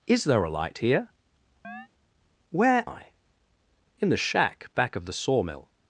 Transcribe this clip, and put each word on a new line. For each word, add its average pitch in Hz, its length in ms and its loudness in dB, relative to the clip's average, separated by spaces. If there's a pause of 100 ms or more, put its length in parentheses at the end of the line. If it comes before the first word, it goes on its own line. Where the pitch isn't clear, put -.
Is 233 160 4
there 120 200 4
a 80 60 -2
light 78 300 -6
here?" 139 300 2 (1400)
"Where 240 360 2
I?" - 220 -14 (960)
"In 208 100 0
the 107 60 2
shack - 580 -2
back 123 200 -2
of 87 100 -6
the 90 80 -8
sawmill." 85 580 -2 (180)